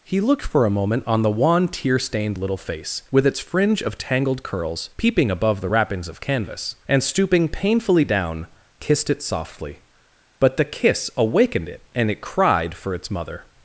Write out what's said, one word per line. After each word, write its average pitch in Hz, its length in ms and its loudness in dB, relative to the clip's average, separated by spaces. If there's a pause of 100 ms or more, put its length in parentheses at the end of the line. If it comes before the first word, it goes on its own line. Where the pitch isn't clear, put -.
He 190 160 -2
looked 262 260 2
for 131 200 4
a 101 60 2
moment 101 340 0
on 113 160 2
the 107 100 4
wan, 165 360 2
tear 131 320 0
stained 107 380 -4
little 95 200 -2
face, - 540 -10
with 135 160 4
its - 140 0
fringe 202 420 0
of 110 160 -4
tangled 131 460 -2
curls 82 520 -6
peeping 208 340 2
above 98 300 0
the 95 100 -4
wrappings 98 400 0
of 78 120 -16
canvas, - 560 -6 (100)
and 135 160 2
stooping 185 460 2
painfully 196 560 2
down, 87 440 -2 (300)
kissed - 300 0
it - 140 -2
softly; - 580 -8 (580)
but 131 200 4
the 147 80 2
kiss - 500 0
awakened 117 540 2
it - 240 -16
and 113 160 0
it 101 100 -4
cried 87 540 0
for 95 200 -6
its - 160 -10
mother. 82 360 -8 (180)